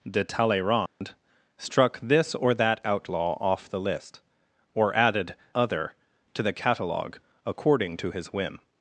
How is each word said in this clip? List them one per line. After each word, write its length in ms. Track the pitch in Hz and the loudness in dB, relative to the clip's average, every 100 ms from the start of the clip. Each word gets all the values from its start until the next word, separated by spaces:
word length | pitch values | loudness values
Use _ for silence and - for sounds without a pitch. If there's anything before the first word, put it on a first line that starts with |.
| - | -2
de 140 | 101 | -2
Talleyrand 880 | 92 - 113 98 95 113 95 _ 101 - _ _ _ _ | -2 0 2 2 2 0 -2 _ -12 -12 _ _ _ _
struck 420 | - - 127 - | -2 4 4 2
this 320 | 113 151 160 | 2 2 2
or 200 | - 127 | 0 0
that 260 | 120 113 110 | 4 2 2
outlaw 540 | 107 101 - 87 85 76 | 0 -2 -2 -2 -2 -2
off 300 | 98 92 - | 0 0 -2
the 100 | 98 | -4
list, 400 | 98 82 - - _ _ _ _ _ | -4 -4 -8 -20 _ _ _ _ _
or 220 | 110 104 | 0 2
added 400 | 110 117 104 85 - _ | 4 2 2 -6 -12 _
other 400 | 120 120 82 78 _ _ _ _ | -2 0 -2 -6 _ _ _ _
to 80 | - | -4
the 100 | 104 | -4
catalogue, 680 | 90 123 120 90 80 - - _ _ | 0 0 0 -2 -4 -6 -12 _ _
according 540 | - - 151 139 92 82 | -10 -2 2 2 0 -4
to 140 | 92 | -6
his 220 | 90 80 | -6 -6
whim. 260 | 101 90 65 _ _ | -6 -6 -8 _ _